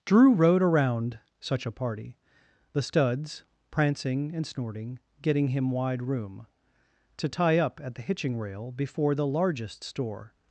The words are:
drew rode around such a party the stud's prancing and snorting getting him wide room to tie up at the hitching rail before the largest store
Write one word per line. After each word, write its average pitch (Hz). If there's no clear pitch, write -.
drew 247
rode 175
around 127
such -
a 120
party 113
the 143
stud's 143
prancing 143
and 160
snorting 117
getting 143
him 131
wide 127
room 113
to 160
tie 165
up 147
at 127
the 127
hitching 131
rail 107
before 143
the 147
largest 139
store 110